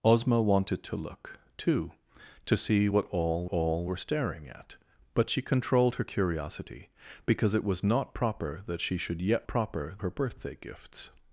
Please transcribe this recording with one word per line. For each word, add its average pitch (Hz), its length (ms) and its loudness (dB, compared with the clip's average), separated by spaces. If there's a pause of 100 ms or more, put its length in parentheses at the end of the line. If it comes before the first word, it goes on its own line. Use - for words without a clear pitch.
Ozma 117 380 6
wanted 98 420 4
to - 120 -6
look, - 440 -10 (180)
too, 104 340 0 (540)
to 110 120 2
see 104 320 4
what 101 200 2
all 85 400 0
all 82 380 0
were 90 120 -2
staring 95 520 -4
at, - 280 -18 (360)
but 117 160 2
she 127 140 -2
controlled 123 540 2
her 120 80 -4
curiosity 80 840 -4 (360)
because 107 280 2
it 110 100 0
was 95 180 0
not 113 320 0
proper 98 520 -4
that 87 140 -4
she - 160 -2
should 85 240 -4
yet 104 280 0
proper 92 480 -4
her 92 140 -4
birthday 113 460 -6
gifts. - 540 -12 (220)